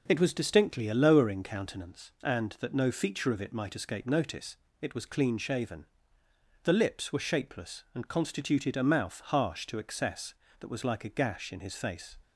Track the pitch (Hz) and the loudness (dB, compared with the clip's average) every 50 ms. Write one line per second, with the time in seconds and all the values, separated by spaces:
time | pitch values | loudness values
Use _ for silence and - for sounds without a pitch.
0 | _ - 185 151 180 170 - - 156 - - 208 208 - - 123 110 107 110 123 | _ 2 2 4 4 2 2 -2 -4 6 6 6 6 6 0 -2 -2 0 4 6
1 | 143 156 160 151 123 107 98 95 92 - 110 98 98 - - 98 87 87 - - | 8 10 10 10 8 6 0 -4 -6 -6 -6 -6 -6 -6 -8 -10 -12 -12 -16 -18
2 | - - _ _ - 143 123 117 110 101 - - - 120 - 135 131 127 117 - | -20 -20 _ _ -2 0 0 0 0 -2 -4 -6 -8 -2 0 2 2 2 2 0
3 | - 196 196 - - 131 117 101 101 - - 113 107 95 - 104 - - 110 101 | -2 -2 -2 0 0 0 0 0 -4 -6 -4 -6 -6 -6 -6 -10 -6 -6 -6 -6
4 | - - 139 165 151 - - - - - - _ _ _ _ _ - 139 - 123 | -2 0 0 0 0 -2 -6 -10 -10 -12 -16 _ _ _ _ _ -10 -6 -6 -6
5 | - - - - 139 123 117 107 - - 139 127 117 - 85 78 - _ _ _ | -8 -4 0 2 2 2 2 0 -2 -2 -2 -2 -4 -6 -8 -14 -16 _ _ _
6 | _ _ _ _ _ _ _ _ _ _ _ _ _ 175 175 220 220 - - - | _ _ _ _ _ _ _ _ _ _ _ _ _ 2 4 4 4 2 0 -6
7 | - - - 143 - - - 147 123 _ - - 85 - - - - _ _ 131 | -8 -4 -4 -4 -2 0 -2 -2 -2 _ -12 -14 -12 -12 -14 -16 -16 _ _ -10
8 | 117 _ - 170 160 - - - 139 - 151 139 - 135 123 139 127 139 165 147 | -8 _ -2 -2 -2 -2 -4 -8 0 2 0 2 2 0 -2 0 2 2 2 2
9 | 101 87 - - - - - 143 123 85 82 - - - - 110 107 - - - | 0 -2 -8 -14 -6 0 2 2 2 2 -2 -8 -10 -6 -8 -8 -8 -8 -6 -4
10 | 135 104 - - - - - _ _ _ _ _ - - 123 110 - 127 113 101 | -4 -4 -4 -6 -14 -14 -14 _ _ _ _ _ -10 -8 -8 -4 -2 -2 -2 -2
11 | - 107 - - 139 113 90 - - - - 90 90 98 - - - 107 87 85 | -6 -6 -2 -2 -2 -2 -2 -6 -10 -10 -10 -10 -10 -10 -8 -6 -6 -6 -6 -8
12 | - - - - _ _ _ | -12 -18 -18 -20 _ _ _